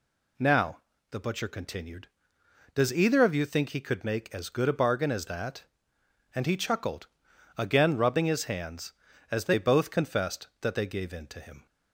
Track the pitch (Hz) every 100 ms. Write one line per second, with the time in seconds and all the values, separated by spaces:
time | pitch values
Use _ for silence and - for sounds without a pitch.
0 | _ _ _ _ 135 139 85 - _ _
1 | _ 104 117 - 107 - 87 92 82 85
2 | - _ _ _ _ _ _ - 127 135
3 | 214 269 226 147 147 151 143 139 - 110
4 | 107 110 - 98 87 123 127 135 123 123
5 | 147 107 85 87 117 - _ _ _ _
6 | _ _ _ 131 127 185 - 220 107 76
7 | - _ _ _ _ - 104 135 160 127
8 | 120 160 165 156 - 92 82 85 - _
9 | _ - _ 113 - 110 110 139 - -
10 | 151 110 92 - - _ 117 107 101 98
11 | 92 87 76 - - 71 _ _ _